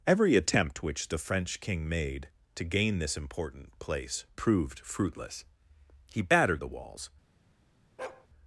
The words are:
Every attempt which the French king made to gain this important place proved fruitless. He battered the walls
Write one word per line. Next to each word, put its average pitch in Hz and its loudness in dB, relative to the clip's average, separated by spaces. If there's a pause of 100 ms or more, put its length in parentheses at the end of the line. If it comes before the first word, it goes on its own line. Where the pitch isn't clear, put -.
Every 190 6
attempt 85 4
which - -4
the 82 -2
French 92 -2
king 82 -4
made 71 -4 (260)
to - -8
gain 98 0
this 78 -2
important 73 -8
place - -6 (100)
proved 90 2
fruitless. - -6 (640)
He 110 -4
battered 101 4
the 71 -8
walls 62 -12 (1400)